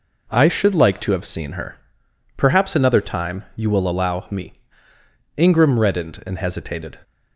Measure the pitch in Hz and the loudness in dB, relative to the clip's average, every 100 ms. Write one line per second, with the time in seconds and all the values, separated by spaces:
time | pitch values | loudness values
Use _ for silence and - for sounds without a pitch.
0 | _ _ _ 110 151 - 202 190 113 95 | _ _ _ 2 2 2 0 4 2 2
1 | - 92 - 90 73 92 67 - _ _ | -2 -2 -2 -4 -4 -8 -10 -14 _ _
2 | _ _ _ - 135 175 196 156 131 117 | _ _ _ 0 2 2 0 0 2 2
3 | - 87 87 95 - - 110 101 92 90 | 0 -6 -6 -8 -12 -6 0 0 0 -2
4 | 92 90 - 98 - - _ _ _ _ | -2 -4 -6 -8 -8 -18 _ _ _ _
5 | _ _ _ - 175 160 156 120 107 87 | _ _ _ 0 2 6 4 4 2 0
6 | 82 - - 90 90 87 - 85 78 - | -6 -10 -10 -4 -4 -4 -6 -8 -8 -16
7 | _ _ _ | _ _ _